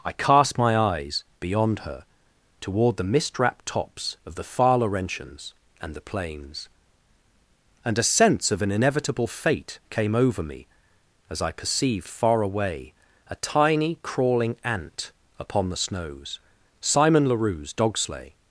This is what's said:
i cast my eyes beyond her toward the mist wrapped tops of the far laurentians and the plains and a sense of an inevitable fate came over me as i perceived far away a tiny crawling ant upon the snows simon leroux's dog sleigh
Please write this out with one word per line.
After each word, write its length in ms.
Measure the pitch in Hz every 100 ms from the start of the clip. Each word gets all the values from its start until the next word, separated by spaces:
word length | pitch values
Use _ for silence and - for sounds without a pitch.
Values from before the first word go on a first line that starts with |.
i 100 | -
cast 440 | - - 139 139 -
my 200 | 117 110
eyes 460 | 110 82 71 - - _
beyond 400 | 87 104 110 101
her 260 | - 65 - _ _ _ _ _
toward 380 | - 98 120 110
the 60 |
mist 360 | 92 139 - -
wrapped 260 | 123 -
tops 520 | - 107 - - - -
of 100 | -
the 80 | 85
far 340 | - - 127 123
laurentians 760 | 110 98 92 - - 71 - _ _ _
and 140 | 80
the 60 | 76
plains 680 | - 104 85 76 71 76 - _ _ _ _ _ _ _ _ _ _ _
and 140 | 123 107
a 60 |
sense 480 | 110 - 135 107 -
of 100 | 98
an 100 | 101
inevitable 560 | 104 131 143 - 131 117
fate 520 | - 160 135 - - _
came 260 | - 107
over 280 | 113 131 98
me 240 | 78 64 - _ _ _ _ _ _
as 120 | -
i 100 | 82
perceived 560 | - - - 135 101 -
far 340 | - 113 113
away 520 | 101 101 101 76 64 _ _ _ _
a 60 |
tiny 640 | - - 151 151 156 156 165
crawling 540 | - - 127 123 117 120
ant 480 | 120 107 76 - - _ _ _
upon 300 | - 104 92
the 80 | 87
snows 640 | - 98 82 69 - - _ _ _ _
simon 480 | - 143 156 156 139
leroux's 440 | 117 110 82 73
dog 240 | - 113 101
sleigh 360 | - 69 67 _ _